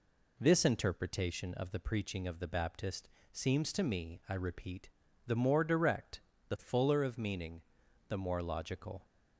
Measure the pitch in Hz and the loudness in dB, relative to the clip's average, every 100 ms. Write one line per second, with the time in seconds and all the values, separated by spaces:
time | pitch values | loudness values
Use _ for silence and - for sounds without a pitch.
0 | _ _ _ _ 123 175 151 113 101 - | _ _ _ _ 6 6 6 4 2 0
1 | 95 - 90 - 92 - 92 98 - 110 | -4 -2 -2 -2 -6 -6 -4 -4 -2 -2
2 | 98 98 90 82 85 90 82 - 98 - | -2 -4 -4 -6 -4 -2 -2 -4 -6 -6
3 | - - _ - 135 139 156 - 170 92 | -14 -20 _ -4 0 2 0 0 0 -2
4 | 82 82 - 95 90 - 95 92 - _ | -4 -12 -6 -4 -4 -4 -10 -10 -12 _
5 | _ _ 120 117 127 151 160 165 165 98 | _ _ -2 2 4 4 4 4 2 0
6 | - - _ _ _ 104 - 123 135 147 | -6 -20 _ _ _ -8 0 2 4 4
7 | 135 113 107 95 82 82 _ _ _ _ | 0 -2 -4 -2 -6 -10 _ _ _ _
8 | _ 98 92 87 85 80 82 92 101 95 | _ -4 -2 -2 0 -4 -4 -8 -8 -12
9 | _ _ _ | _ _ _